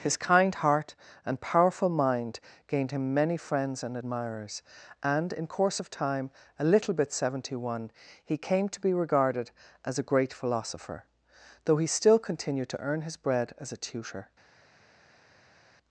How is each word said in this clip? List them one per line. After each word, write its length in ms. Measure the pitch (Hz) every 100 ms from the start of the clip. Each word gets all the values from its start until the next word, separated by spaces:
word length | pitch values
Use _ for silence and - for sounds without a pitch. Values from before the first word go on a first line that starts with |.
His 160 | 156 -
kind 380 | - 180 190
heart 400 | 185 151 147 - - - - -
and 120 | 127
powerful 500 | - 170 180 - 185
mind 500 | 160 131 123 117 - - -
gained 240 | _ 143 131
him 240 | 143 131
many 240 | 139 156 170
friends 460 | - 143 135 131
and 160 | 120 123
admirers, 640 | 123 120 117 110 104 - _ - - -
and 320 | 139 147 175
in 140 | - 160
course 340 | - 196 -
of 100 | 185
time 400 | - 139 135 131 - - -
A 60 | 151
LITTLE 260 | 208 214
BIT. 220 | 165 139
Seventy 540 | - 131 135 - 127 120
one 220 | 117 113 _ - -
he 140 | _ 151
came 320 | - 190 202
to 120 | -
be 120 | 196
regarded 600 | 180 160 147 131 123 120 _ - _ -
as 120 | 131
a 120 | 135
great 240 | 135 131
philosopher, 720 | - 123 117 - - - 78 - _ _ _ - -
though 140 | - 151
he 80 | 160
still 320 | - 214 220
continued 500 | 220 165 - 135 123
to 120 | -
earn 220 | 139 156
his 140 | 156 -
bread 380 | 143 123 117 -
as 140 | 139
a 60 | 113
tutor. 520 | - 120 113 95 - _ _ _ _ _ _ _ _ _ _ _ _ _ _ _ _